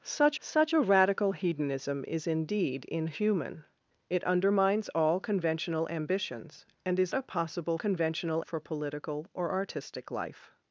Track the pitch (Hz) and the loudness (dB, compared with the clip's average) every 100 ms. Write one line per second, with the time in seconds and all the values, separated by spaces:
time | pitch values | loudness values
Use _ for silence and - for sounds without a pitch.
0 | - - 294 - - 311 311 320 202 190 | -12 4 4 4 -2 2 4 4 6 6
1 | 190 196 202 180 180 147 143 135 - 143 | 6 4 0 2 -2 0 0 -2 -2 -4
2 | 139 160 165 160 156 208 160 127 - 165 | -2 -2 0 -2 0 0 0 -2 -4 -4
3 | 160 - 214 196 127 160 - _ _ _ | -4 0 0 2 -2 -8 -16 _ _ _
4 | _ 180 - 180 190 202 190 208 208 170 | _ -2 2 2 4 4 4 2 -2 2
5 | 156 180 202 202 160 160 - 160 165 170 | 2 2 0 0 0 -2 -2 -2 -2 -4
6 | 151 190 - 120 147 - - _ 185 180 | -2 -2 -2 -8 -10 -18 -20 _ -2 0
7 | 185 262 - 180 165 - 165 165 214 175 | 0 -2 -2 -4 -2 -4 -2 -2 0 0
8 | 160 160 170 160 - 165 - 151 147 147 | 0 0 -2 -2 -2 -8 -4 -4 -4 -6
9 | - 147 165 - 175 190 196 147 - 127 | -6 -6 -6 -4 -2 -2 -2 -6 -8 -12
10 | - 113 87 - - _ _ | -6 -4 -4 -8 -20 _ _